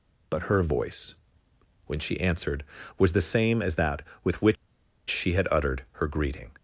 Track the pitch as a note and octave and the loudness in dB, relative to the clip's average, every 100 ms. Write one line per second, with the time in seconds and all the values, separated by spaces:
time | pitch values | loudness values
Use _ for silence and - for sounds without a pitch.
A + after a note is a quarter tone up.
0 | _ _ _ D#2 - G2+ E2 B1 - - | _ _ _ -6 2 2 2 -2 -4 -6
1 | - - _ _ _ _ _ _ - D2+ | -8 -12 _ _ _ _ _ _ -8 -6
2 | - - F#2 E2+ - D2 - - - - | -4 -2 0 0 -2 -6 -8 -18 -20 2
3 | F#2 G2 - A#2 A2+ A#2 G2 E2 D#2+ C#2+ | 4 4 2 2 2 2 0 0 -2 -2
4 | - - F#2 - G#2+ G#2+ _ _ _ _ | -12 -6 -4 2 2 2 _ _ _ _
5 | - - F#2 F2+ F2+ D#2 C#2+ C2 - - | -6 -2 0 0 2 0 0 -4 -10 -6
6 | D#2 D#2 D2 C2+ A1 - | -4 -2 -4 -6 -14 -18